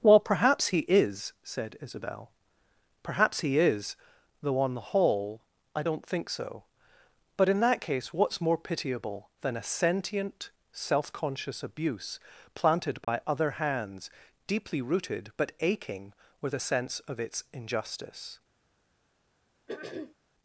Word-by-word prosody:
"Well, 210 -1 +13
perhaps 255 +3 +5
he 180 -4 +3
is," 100 - +4
said - - -6
Isabel. - - -9 0.7
"Perhaps - - +3
he 140 +1 +3
is 105 - +3 0.5
though 140 -2 +1
on 135 -1 +2
the 120 -3 -8
whole 105 - +2 0.3
I 150 - 0
don't 155 0 -2
think 180 -2 -3
so. - - -6 0.7
But 190 -1 +5
in 195 +1 +5
that 240 +2 +5
case 130 -7 -3
what's 195 +1 +2
more 165 0 +3
pitiable 125 - -5
than 130 -4 -2
a 115 - -6
sentient, 195 - 0 0.2
self - - 0
conscious 140 -3 -5
abuse 155 - -4 0.3
planted 165 +2 +2
by 115 0 -1
other 150 0 0
hands, 120 - -2 0.4
deeply 195 -7 -1
rooted 125 - -2
but - - 0
aching 100 - -2 0.3
with 140 -1 -3
a 135 - -2
sense 130 -1 0
of 140 -5 -8
its 115 - -4
injustice? 120 -5 -6
150 Hz, 130 wpm, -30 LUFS, 120-185 Hz, 0.7 s, Well